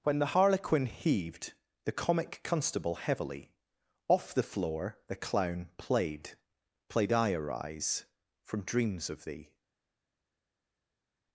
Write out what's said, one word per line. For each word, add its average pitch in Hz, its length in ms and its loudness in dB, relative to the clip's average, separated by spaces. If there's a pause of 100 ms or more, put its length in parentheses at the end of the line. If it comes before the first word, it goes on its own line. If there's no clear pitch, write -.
When 147 140 4
the 147 140 2
harlequin 185 580 4
heaved 95 680 -2 (300)
the - 60 0
comic - 520 -2
constable 85 540 -2
heavily 71 560 -4 (540)
off - 280 2
the 127 80 4
floor 85 640 -4
the 98 80 -4
clown 87 640 -2
played 82 540 -2 (540)
played 104 240 2
"I 113 220 4
arise 78 720 -4 (380)
from 107 180 -4
dreams 104 480 -2
of 78 160 -10
thee." 76 320 -10 (1800)